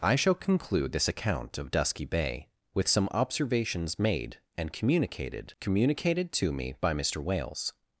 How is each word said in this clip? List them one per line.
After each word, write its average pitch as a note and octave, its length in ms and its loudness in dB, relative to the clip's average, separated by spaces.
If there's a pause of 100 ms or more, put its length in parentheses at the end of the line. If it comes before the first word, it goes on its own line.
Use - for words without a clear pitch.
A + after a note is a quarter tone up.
I G2+ 120 4
shall F#3 180 4
conclude F3 600 0
this - 140 0
account D2 520 -2
of C2+ 100 -6
Dusky D2 360 0
Bay C2+ 420 -2 (260)
with G2 140 2
some G2 240 4
observations A#2 880 0
made D#2 380 0 (200)
and D#2+ 160 -4
communicated F#2+ 880 0
communicated D3 720 2
to F2 180 2
me C2 300 -4
by F2 100 2
Mister D2 300 -2
Wales. D2 500 -2 (300)